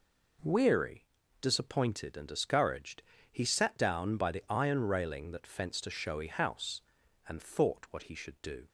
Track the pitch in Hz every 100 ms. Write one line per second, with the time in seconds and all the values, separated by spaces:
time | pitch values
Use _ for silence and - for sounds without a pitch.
0 | _ _ _ _ 156 190 262 107 65 -
1 | _ _ _ _ 131 - - - 123 107
2 | - 73 73 76 - 147 107 67 71 -
3 | _ - - - 120 - 208 - 107 85
4 | 92 110 90 85 - 107 143 143 110 92
5 | 82 69 82 85 - - 90 - - -
6 | - 76 80 - 143 - - - _ _
7 | _ _ - 82 - - 160 - - -
8 | - 78 - - 80 65 -